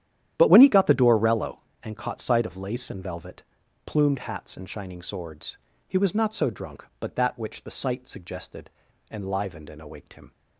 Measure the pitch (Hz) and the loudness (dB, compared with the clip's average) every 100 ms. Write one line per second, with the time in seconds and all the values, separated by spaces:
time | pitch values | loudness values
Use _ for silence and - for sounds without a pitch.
0 | _ _ _ - 165 190 277 196 190 131 | _ _ _ 2 8 10 10 8 4 4
1 | 123 113 110 113 73 - _ _ 113 107 | 6 6 4 2 -2 -8 _ _ -12 -8
2 | - - - 120 101 95 98 120 - 95 | -8 -6 2 2 2 -6 -6 -6 -6 -6
3 | 92 82 90 - _ _ _ _ - 151 | -6 -8 -10 -16 _ _ _ _ -4 0
4 | 147 135 - 95 - - 95 107 95 87 | 2 0 -6 -8 -10 -12 -10 -10 -8 -8
5 | - 98 85 80 - - _ _ _ 185 | -8 -8 -8 -8 -10 -10 _ _ _ 0
6 | 190 208 220 - 131 104 85 71 - _ | 0 0 -2 0 -2 -2 -10 -12 -18 _
7 | 98 - 123 - 110 - 110 - 135 127 | -6 -2 -2 -2 -8 -8 -6 -2 0 -2
8 | - 104 85 90 - 87 80 _ _ _ | -6 -14 -10 -10 -8 -12 -14 _ _ _
9 | _ 107 95 98 101 78 78 76 76 78 | _ -8 -4 -2 -4 -8 -14 -14 -12 -14
10 | _ - 73 _ _ | _ -20 -20 _ _